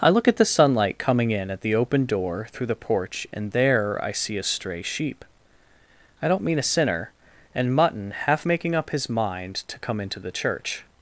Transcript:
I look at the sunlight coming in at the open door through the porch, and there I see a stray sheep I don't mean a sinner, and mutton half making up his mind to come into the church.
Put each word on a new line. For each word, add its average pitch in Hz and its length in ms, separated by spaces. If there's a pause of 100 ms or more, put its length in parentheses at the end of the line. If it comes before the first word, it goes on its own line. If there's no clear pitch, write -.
I 160 80
look 214 180
at 226 100
the 220 80
sunlight 123 520
coming 120 340
in 98 200
at 95 100
the 110 140
open 123 300
door 98 460
through - 160
the 110 80
porch, - 560
and 104 200
there 120 520
I 104 80
see 104 260
a 92 60
stray - 380
sheep - 420 (1000)
I 143 40
don't 190 160
mean 165 160
a 131 40
sinner, 104 480 (440)
and 127 180
mutton 107 400 (120)
half 151 220
making 170 300
up 160 160
his 143 180
mind 95 600
to - 100
come 110 220
into 98 180
the 92 140
church. - 520 (180)